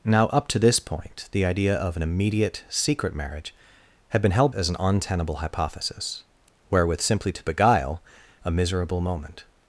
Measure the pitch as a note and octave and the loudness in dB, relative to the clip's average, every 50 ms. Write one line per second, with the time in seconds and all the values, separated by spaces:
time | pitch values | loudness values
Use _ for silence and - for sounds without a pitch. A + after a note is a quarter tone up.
0 | _ G#2+ A2 A2 A2+ - - C#3+ - - - A2 A2 A#2 - - - - - D#2+ | _ 4 4 4 4 4 2 -2 -2 0 0 6 6 6 6 4 -2 -4 -8 -8
1 | - - - - - - - G2 F#2+ F2+ F2+ G2 G2 G2 G2+ - - F#2 D#2+ E2+ | -8 -12 -16 -16 -16 -6 -2 0 0 0 0 2 0 0 0 0 -2 -4 -2 -2
2 | D#2+ D#2+ E2+ F#2 G2+ G#2+ G#2 G#2+ G#2+ G2+ - - - - - - - - D3 - | -2 -2 0 0 0 0 2 0 0 -2 -4 -10 -14 -6 -4 -2 0 0 -2 -2
3 | - F2 D2+ D2+ D2 C#2+ D2 D2+ - - _ _ - - - _ _ _ _ _ | -2 -6 -4 -6 -8 -8 -10 -12 -12 -14 _ _ -20 -20 -20 _ _ _ _ _
4 | _ _ - A2 G#2 G2+ F2 A#2 C#3 C#3+ A#2+ G2 F2+ F2 F2 - F#2+ F#2+ G2 G2+ | _ _ -2 2 2 4 4 4 2 2 2 -2 -2 -2 -2 0 2 2 2 2
5 | - - F#2 F2 E2+ D#2+ D#2 D2+ E2 D#2+ - - D#2+ D2+ - D#2+ - - - - | 0 0 -2 -2 -2 -2 -4 -4 -6 -6 -4 -4 -4 -4 -4 -8 -8 -8 -8 -8
6 | - - - - - _ _ _ _ _ _ _ _ _ F#2 F2+ E2+ E2+ E2 - | -12 -12 -12 -14 -16 _ _ _ _ _ _ _ _ _ 2 2 2 2 0 -2
7 | - - A2+ G2+ - G2 - - - - D#2+ - G2+ A#2 A#2+ F2+ C2+ B1+ D#2+ - | 0 0 0 0 0 -4 -6 -4 -6 -6 0 4 4 6 6 4 2 -2 -6 -8
8 | _ - - - - - _ _ - F2 E2 F2 F2+ F2 F#2+ F#2 F2 E2 F#2 F2 | _ -20 -20 -20 -20 -20 _ _ -4 -2 0 2 0 0 0 -2 -2 -2 -2 -2
9 | F2 F2+ F2+ E2+ D2 D2 - - - _ _ _ _ | -2 -2 -4 -4 -8 -12 -16 -20 -20 _ _ _ _